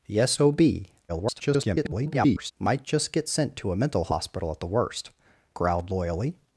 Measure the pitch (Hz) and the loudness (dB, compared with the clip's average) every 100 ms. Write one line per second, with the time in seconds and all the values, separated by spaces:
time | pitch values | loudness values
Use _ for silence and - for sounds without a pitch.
0 | - 104 123 - 147 147 165 90 95 _ | 0 2 2 4 4 6 2 2 -8 _
1 | - 85 101 - - 139 117 87 - 101 | -8 -4 -4 -2 -2 0 0 0 -2 -4
2 | 151 156 147 - - _ 98 139 - 151 | -2 2 4 2 -4 _ 0 0 0 -2
3 | - 165 151 - 143 - 101 90 143 95 | 0 -2 -2 -2 -2 -2 -4 0 0 0
4 | 80 80 - 90 82 76 87 110 107 - | 0 -2 -2 -6 -6 -6 -2 0 -2 -6
5 | - _ _ _ _ - 85 87 87 95 | -14 _ _ _ _ -2 0 0 -2 -2
6 | 85 85 127 175 _ | -2 -2 -4 -6 _